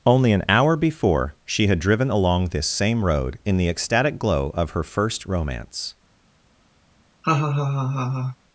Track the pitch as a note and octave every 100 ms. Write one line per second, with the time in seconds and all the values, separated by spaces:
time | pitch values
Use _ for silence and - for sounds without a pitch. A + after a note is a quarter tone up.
0 | B2 C3 B2 G2+ - G#2+ D3 D#3+ D#3+ D3+
1 | A2 D2+ C2 - - - G2+ F2 F#2 A2
2 | C3 G#2 F2+ F2+ F2+ D2+ - - G2+ A#2
3 | F#2+ D2 B1+ - G#2 F#2 F2 E2+ - A#2
4 | C#3+ - A2 D2+ C#2 - E2 E2+ D#2 -
5 | A2 - - F#2 D2+ A#1+ A1+ - - -
6 | _ _ _ _ _ _ _ _ _ _
7 | _ _ - D3 D3+ C#3+ C#3 C#3 C3 C3+
8 | B2+ C3 C3 - _